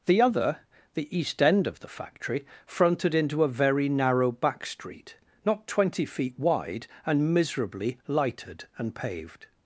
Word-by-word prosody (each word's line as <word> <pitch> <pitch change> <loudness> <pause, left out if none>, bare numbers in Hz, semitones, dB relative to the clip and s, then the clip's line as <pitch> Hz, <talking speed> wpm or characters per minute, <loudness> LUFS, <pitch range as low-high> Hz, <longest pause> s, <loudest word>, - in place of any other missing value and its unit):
The 180 +6 +6
other, 245 -1 +3 0.3
the 155 +2 -5
east 165 -3 -2
end 180 +7 +6
of - - -7
the - - -15
factory, - - -7 0.2
fronted 175 -1 +2
into 155 -1 +3
a - - +4
very 140 +2 +2
narrow 130 -3 +3
back 120 - -2
street, - - -11 0.3
not 215 0 0
twenty 185 -5 +1
feet 130 -3 -5
wide, 145 -6 -1 0.2
and 155 +1 +2
miserably 125 - -1
lighted 140 -4 -3
and 115 -1 -5
paved. 80 -2 -9
145 Hz, 150 wpm, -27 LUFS, 125-170 Hz, 0.3 s, The